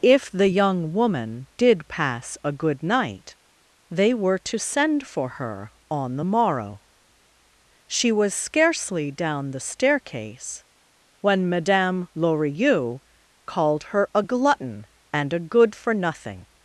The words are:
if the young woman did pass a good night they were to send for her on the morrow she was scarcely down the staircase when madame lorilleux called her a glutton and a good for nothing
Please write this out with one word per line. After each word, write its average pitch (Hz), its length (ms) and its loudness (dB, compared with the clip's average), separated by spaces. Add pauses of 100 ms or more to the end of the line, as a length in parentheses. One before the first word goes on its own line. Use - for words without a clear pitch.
if 262 300 6
the 196 180 2
young 185 460 0
woman 135 540 -2 (100)
did 226 320 4
pass 127 520 -4
a 147 120 -2
good 143 280 -2
night 160 540 -4 (540)
they 196 240 2
were 190 240 0
to - 200 -6
send 294 480 0
for 131 240 -4
her 110 420 -10 (180)
on 131 260 -4
the 147 80 -4
morrow 165 600 -2 (1080)
she - 240 0
was 208 220 2
scarcely 196 800 0
down 143 400 -4
the 135 80 -8
staircase - 1040 -4 (580)
when 190 280 2
madame 185 640 0
lorilleux 156 840 0 (460)
called 151 400 0
her 202 280 0
a 208 80 2
glutton 202 680 -2 (260)
and 143 180 -2
a 170 80 -2
good 220 360 4
for 233 180 -2
nothing 147 540 -4 (160)